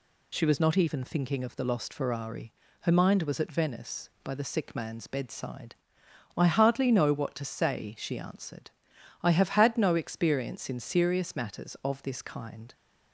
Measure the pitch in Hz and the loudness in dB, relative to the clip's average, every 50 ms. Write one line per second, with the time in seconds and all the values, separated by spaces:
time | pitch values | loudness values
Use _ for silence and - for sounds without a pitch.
0 | _ _ _ _ _ _ - - 165 151 147 - 165 160 160 190 175 151 - 135 | _ _ _ _ _ _ -4 0 2 2 4 4 4 2 4 4 2 2 0 -4
1 | 123 - - 151 135 127 139 131 127 123 - - 131 123 123 120 - - - - | -6 -4 -4 -4 -2 -2 -4 -4 -4 -8 -6 -4 0 0 0 -2 -4 -12 -6 -2
2 | 135 127 120 113 113 113 113 113 117 113 _ _ _ _ _ _ - 175 175 175 | -2 0 0 -2 -4 -6 -8 -10 -10 -14 _ _ _ _ _ _ 2 4 4 6
3 | 180 190 202 196 165 143 139 - 151 - 139 170 160 147 123 113 117 - - - | 6 4 4 2 0 -2 -2 -2 -2 -2 0 -2 -2 -2 -4 -8 -10 -12 -12 -14
4 | - - _ _ _ 135 139 131 139 - - 160 143 - - 127 113 113 113 113 | -14 -18 _ _ _ -8 -6 -6 -6 -4 -4 -4 -4 -4 -6 -6 -6 -6 -8 -10
5 | - - - 139 135 123 - - - - - - 120 117 - _ _ _ _ _ | -10 -6 -6 -6 -6 -6 -8 -10 -8 -8 -8 -10 -14 -16 -16 _ _ _ _ _
6 | _ _ - - _ _ _ - 180 170 151 202 220 226 226 - 269 247 233 190 | _ _ -20 -20 _ _ _ 4 4 4 6 6 6 6 6 4 4 4 6 6
7 | 151 147 147 139 147 - - - 143 - - - - 143 127 - - 104 113 - | 6 4 4 2 -2 -6 -6 -8 -10 -10 -2 0 0 0 0 -2 -6 -8 -8 -10
8 | - - 131 113 107 - - - - - - - - - _ _ _ _ _ - | -8 -6 -6 -6 -6 -10 -12 -14 -16 -16 -16 -16 -18 -20 _ _ _ _ _ -20
9 | - - - _ - 175 165 170 190 - - 208 214 240 226 240 214 185 170 170 | -20 -20 -16 _ 0 2 4 4 2 2 6 4 4 6 4 2 2 2 2 0
10 | 160 - - _ 175 160 151 135 120 117 120 - - - 127 123 - - - 180 | -2 -4 -4 _ 2 2 2 2 0 -4 -8 -8 -8 -8 -6 -6 -8 -2 0 2
11 | 175 175 180 185 175 - - 139 120 101 - - - - - - - 139 139 - | 2 2 2 -2 -2 -4 -4 -6 -6 -6 -6 -10 -12 -12 -14 -6 -4 -4 -4 -2
12 | - 139 123 - - - - 127 117 113 110 110 110 120 - _ _ _ _ _ | -6 -8 -8 -8 -12 -10 -10 -10 -10 -10 -12 -12 -16 -16 -20 _ _ _ _ _
13 | _ _ | _ _